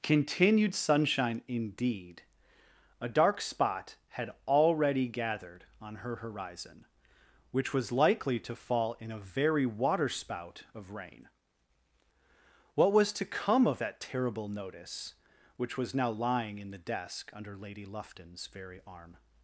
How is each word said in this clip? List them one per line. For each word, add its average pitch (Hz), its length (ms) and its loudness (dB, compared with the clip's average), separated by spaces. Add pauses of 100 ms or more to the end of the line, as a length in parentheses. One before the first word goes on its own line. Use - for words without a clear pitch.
Continued 190 680 4
sunshine 139 720 2
indeed! 107 760 -4 (760)
A 123 100 -6
dark 160 300 6
spot - 560 -2 (140)
had 110 220 -6 (160)
already 147 600 4
gathered 107 580 -6 (160)
on 107 160 -12
her 117 200 -6
horizon 95 680 -10 (680)
which 131 220 0
was 127 180 0
likely 135 480 4
to 117 160 -8
fall 117 460 -2
in 113 100 -10
a 110 80 -8
very 135 460 0
waterspout 120 1000 -2 (100)
of 98 180 -14
rain. 90 360 -14 (1500)
What 190 180 6
was 208 180 6
to - 140 -4
come 240 420 4
of 135 140 0
that 107 200 -4
terrible 113 480 -4
notice 95 680 -10 (400)
which 123 200 -4
was 120 160 -2
now 127 200 0
lying 110 480 -2
in 101 100 -10
the 98 80 -10
desk 92 560 -8
under 104 220 -12
Lady 101 300 -12
Lufton's 95 680 -12
very 92 320 -14
arm? 85 320 -16 (260)